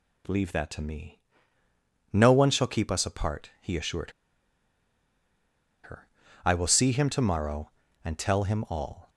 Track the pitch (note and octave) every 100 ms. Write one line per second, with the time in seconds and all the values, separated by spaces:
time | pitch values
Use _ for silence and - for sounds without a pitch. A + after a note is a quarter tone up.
0 | _ _ - G2 F#2+ E2 D2+ - D2+ D2+
1 | D#2+ _ _ _ _ _ _ _ _ _
2 | _ G2+ A#2+ C3 C#3 - B2 - G2+ F#2
3 | - - E2 D2 - _ - E2 - E2+
4 | - - _ _ _ _ _ _ _ _
5 | _ _ _ _ _ _ _ _ - -
6 | _ _ _ - F2+ F2 F2 - C3 B2
7 | C#3+ - A2+ D#2+ D2+ D2+ D2+ _ _ _
8 | E2 D#2+ - G2 G2 G#2+ A#2 D#2+ C2+ -
9 | -